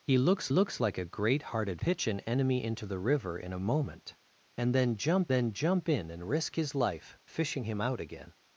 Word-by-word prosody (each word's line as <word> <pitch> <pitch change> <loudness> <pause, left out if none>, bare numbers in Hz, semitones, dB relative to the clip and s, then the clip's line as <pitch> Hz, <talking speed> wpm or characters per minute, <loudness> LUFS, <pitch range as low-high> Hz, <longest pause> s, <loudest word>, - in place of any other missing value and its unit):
He 135 -2 +4
looks 140 +3 +3
looks 185 +6 +2
like 110 -6 +1
a 90 - -2
great 110 - +1
hearted 105 -6 -3
pitch 180 +2 +1
an 100 -3 -1
enemy 130 +1 +1
into 115 -1 -4
the 95 -2 -4
river 105 -6 0
in 90 +1 -8
a 90 - -5
moment, 135 +9 -2 0.4
and 120 +1 +1
then 125 -4 +3
jump 170 - +2
then 120 -4 +2
jump 170 - +1
in 115 - 0
and 85 +1 -10
risk 155 +7 -1
his 155 -4 -1
life 120 - -1
fishing 145 -5 -2
him 110 -2 -3
out 125 +3 -1
again. - - -12
125 Hz, 210 wpm, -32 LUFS, 105-145 Hz, 0.4 s, He